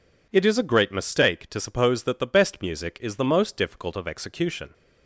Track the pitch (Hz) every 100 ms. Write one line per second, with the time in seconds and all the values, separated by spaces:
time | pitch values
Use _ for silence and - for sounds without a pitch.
0 | _ _ _ 190 202 220 208 113 101 98
1 | - - 123 87 - 107 - 123 123 123
2 | - - 127 196 190 - 92 76 85 -
3 | 117 101 131 165 208 - 92 - 90 98
4 | 85 78 101 - 170 - - _ _ _